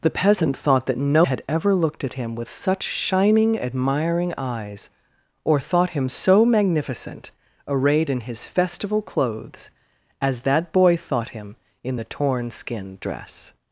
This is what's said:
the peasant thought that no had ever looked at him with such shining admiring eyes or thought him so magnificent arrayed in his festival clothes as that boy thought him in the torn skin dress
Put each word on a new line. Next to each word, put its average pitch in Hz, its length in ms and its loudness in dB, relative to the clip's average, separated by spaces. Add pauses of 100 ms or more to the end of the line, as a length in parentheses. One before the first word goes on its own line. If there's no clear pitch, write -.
the 165 80 2
peasant 170 480 2
thought 135 300 2
that 123 100 0
no 143 300 4
had 131 260 0
ever 170 260 0
looked 160 300 0
at 123 100 -6
him 117 200 -6
with 117 160 -8
such - 320 -2
shining 214 760 2
admiring 151 760 0
eyes 110 540 -6 (520)
or 147 160 4
thought 175 320 2
him 131 200 0
so 202 340 4
magnificent 185 880 0 (360)
arrayed 143 440 2
in 127 100 0
his 113 240 -8
festival 196 560 -2
clothes 127 720 -4 (500)
as 131 220 0
that 151 280 2
boy 180 280 4
thought 120 320 -2
him 104 260 -12 (260)
in 127 140 -2
the 113 100 -4
torn 127 460 -2
skin 98 480 -8
dress - 540 -10 (180)